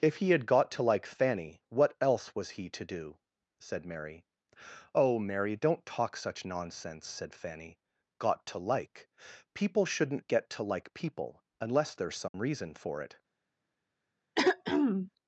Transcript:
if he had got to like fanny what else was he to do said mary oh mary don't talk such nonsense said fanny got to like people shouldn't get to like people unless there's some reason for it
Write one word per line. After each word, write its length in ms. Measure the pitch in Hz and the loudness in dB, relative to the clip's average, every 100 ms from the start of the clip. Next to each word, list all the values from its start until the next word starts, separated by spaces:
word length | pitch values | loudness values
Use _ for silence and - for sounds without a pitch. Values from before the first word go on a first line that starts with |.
if 120 | 156 | 2
he 160 | - 185 | 2 4
had 160 | 165 113 | 4 6
got 240 | 127 139 | 4 4
to 120 | - | 2
like 220 | 120 104 | 2 2
fanny 560 | - - 131 107 80 78 _ | 0 0 2 2 -6 -14 _
what 260 | 117 143 - | 2 2 4
else 320 | 135 117 - | 2 2 0
was 240 | - 95 - | -8 -8 -8
he 140 | 90 | -10
to 120 | - | -10
do 360 | 92 92 78 71 _ _ _ _ | -8 -8 -8 -14 _ _ _ _
said 260 | - 92 | -8 -8
mary 400 | 85 80 78 80 _ _ _ - - - - | -6 -10 -10 -12 _ _ _ -20 -20 -20 -2
oh 240 | - 135 117 | 2 4 2
mary 360 | 101 98 101 | 0 0 -2
don't 300 | 107 151 165 | 0 0 0
talk 320 | - - 117 - | -4 -2 -2 -2
such 260 | 101 - | -8 -6
nonsense 640 | 92 90 87 - 85 80 | -6 -6 -6 -8 -12 -12
said 300 | - - 78 | -12 -10 -12
fanny 420 | - 87 80 82 - _ _ _ _ | -10 -10 -10 -16 -18 _ _ _ _
got 300 | 113 - - | 0 0 -2
to 100 | - | -6
like 500 | 90 127 73 - - _ - - _ | 0 -2 -2 -14 -20 _ -20 -20 _
people 320 | - 202 214 | -2 0 2
shouldn't 420 | 185 - 147 135 - | 2 0 0 -2 0
get 220 | 113 - - | 0 0 -6
to 60 | |
like 320 | 104 92 - | -2 -2 -4
people 480 | - 165 - 65 - _ _ | -8 -6 -4 -8 -10 _ _
unless 340 | 113 131 151 | 0 2 2
there's 240 | - 90 | -4 -6
some 240 | - - 92 | -4 -8 -4
reason 360 | 127 143 82 | -4 -4 -8
for 260 | 76 87 73 | -8 -6 -6
it 160 | 71 - _ _ _ _ _ _ _ _ _ _ _ - 370 - - 294 277 190 185 _ | -8 -12 _ _ _ _ _ _ _ _ _ _ _ 2 4 2 0 4 4 2 -2 _